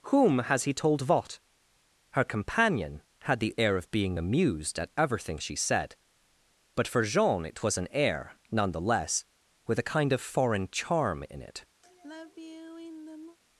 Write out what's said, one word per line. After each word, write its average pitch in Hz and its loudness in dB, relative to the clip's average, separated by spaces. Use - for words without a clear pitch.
Whom 233 6
has 127 2
he 139 0
told?" 147 2
what 151 2
Her 131 2
companion 104 0
had 127 0
the 110 0
air 107 4
of 87 -6
being 95 0
amused 87 0
at 82 -6
everything 120 -2
she - -8
said; - -2
but 123 0
for 117 2
Jean 120 2
it - -8
was 107 0
an 90 -4
air, 110 0
none 104 2
the 80 -4
less, 95 0
with 113 0
a 117 -2
kind 147 0
of 127 0
foreign 110 0
charm 110 -2
in 69 -12
it. - -16